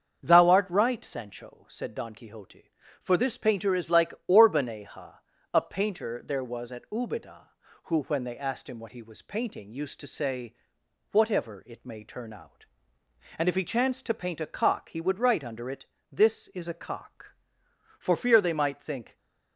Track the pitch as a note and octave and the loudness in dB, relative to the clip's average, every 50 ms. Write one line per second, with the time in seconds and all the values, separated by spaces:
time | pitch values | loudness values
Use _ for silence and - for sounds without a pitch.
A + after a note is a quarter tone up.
0 | _ _ _ _ - C3+ E3+ F3 F3 F3 F3+ G3 G3 F#3 F3 G3 A3 B3 - - | _ _ _ _ 4 8 8 8 10 8 6 6 4 2 0 2 2 2 0 -4
1 | - - - C#3 A2 G#2 - - A2+ - - - - _ - - C#3+ A#2+ G#2+ C3+ | -6 -6 -6 -6 -8 -10 -14 -16 -16 -16 -20 -20 -18 _ -8 -6 -6 -6 -6 -8
2 | A#2 A2+ G#2+ - A#2+ G#2+ A2 A2 G2 _ - F#2+ _ _ _ _ _ - - _ | -8 -8 -10 -14 -16 -14 -14 -14 -14 _ -20 -20 _ _ _ _ _ -20 -20 _
3 | _ - F#3 E3+ A#3 C4+ - - - G#3+ G#3 F#3 G3+ G3+ F#3 F3+ D#3 D3+ E3+ E3+ | _ 0 2 2 2 0 -2 0 0 0 0 2 0 0 0 0 0 4 4 4
4 | E3+ E3 - _ _ - F3+ G#3+ A3+ G#3+ D#3+ D3 B2+ A#2+ A2+ G#2+ G2+ - - G2 | 4 2 -4 _ _ 6 8 8 8 8 6 0 -2 -2 -6 -8 -12 -14 -14 -14
5 | F2+ E2+ - - _ _ _ _ _ _ - E3 - - - F#3+ G3+ G#3+ F3+ - | -14 -16 -18 -20 _ _ _ _ _ _ 0 0 0 0 -4 -2 -2 -2 -2 -4
6 | C3 A#2 A#2 A#2+ - C3+ C#3+ C3+ B2+ A#2 A#2+ A#2+ A#2+ A#2 B2 B2 - _ G#3 A#3 | -6 -6 -8 -8 -6 -4 -2 -2 -2 -4 -6 -6 -6 -6 -8 -10 -10 _ -6 -6
7 | B3 F#3+ D3+ A2+ - F#2+ E2+ E2+ - _ _ _ _ - - _ _ - E3 D#3 | -4 -2 -4 -6 -6 -10 -18 -20 -20 _ _ _ _ -20 -20 _ _ -2 -2 -2
8 | C3+ - D3+ C3+ B2 B2 A#2+ A#2+ C#3 C#3 C3 - - - B2 A2+ A2+ A2 - B2 | 0 0 -2 -2 -2 -4 -6 -4 -4 -4 -4 -4 -8 -10 -10 -10 -10 -12 -12 -14
9 | A2 A2 A2 - - - - G#3+ B3 A3 - A2+ G2+ G2+ A2+ C3 D3 C#3 - - | -14 -12 -14 -16 -14 -8 -6 -6 -6 -4 -8 -10 -12 -10 -8 -8 -6 -6 -6 -8
10 | - - - - D3+ C3+ C3 B2+ A#2+ A2 _ _ _ _ _ _ _ _ _ _ | -6 -4 -4 -2 -2 -4 -4 -6 -8 -12 _ _ _ _ _ _ _ _ _ _
11 | _ _ - G#3 A3 A3 A3 D#3 - A#2 G#2 F#2 - A#2+ A#2 _ _ B2+ A2+ G#2+ | _ _ 2 2 2 4 0 -2 -2 -4 -14 -14 -14 -16 -16 _ _ -12 -12 -12
12 | G#2+ - - B2+ A#2 A2 A2 F#2 D#2+ - _ _ - _ _ _ _ _ _ _ | -12 -12 -12 -10 -10 -10 -12 -14 -16 -18 _ _ -20 _ _ _ _ _ _ _
13 | _ _ _ _ _ - - - E3 F3+ F3 F#3+ F#3 - - A#3 B3+ C4+ B3+ - | _ _ _ _ _ -20 -4 0 0 0 2 0 -2 0 0 0 0 2 0 -2
14 | - - - - - F3+ E3+ C#3+ D#3 - - - A3+ G3 A2+ - _ - - D#3+ | -2 -2 -4 -2 -2 -6 -4 -4 -8 -8 -4 2 2 2 2 0 _ -10 -10 -2
15 | E3 F#3 F#3 F3+ A#3+ B3 A3+ E3 C#3 A#2+ A2+ A2 A#2+ B2+ C3+ - - _ _ _ | -2 -2 0 2 2 2 2 2 -2 -8 -8 -8 -6 -6 -8 -8 -12 _ _ _
16 | _ _ C#3 - G#3 A3 - - - - - F#3 E3 E3+ E3 - - - C#3 - | _ _ 2 4 4 4 4 0 -4 -4 -6 -6 -6 -6 -6 -8 -8 -8 -8 -8
17 | - - _ _ - - _ _ _ _ _ _ _ _ _ _ _ _ _ _ | -8 -18 _ _ -20 -20 _ _ _ _ _ _ _ _ _ _ _ _ _ _
18 | - - F3 D#3+ - B3 A#3+ A3 F3 F3 D#3+ D#3 D3 C#3+ C#3 _ - - C#3+ B2+ | 0 0 0 2 4 4 4 6 4 2 0 0 0 -2 -2 _ -8 -8 -8 -8
19 | A2 - _ _ _ _ _ _ _ _ _ | -8 -14 _ _ _ _ _ _ _ _ _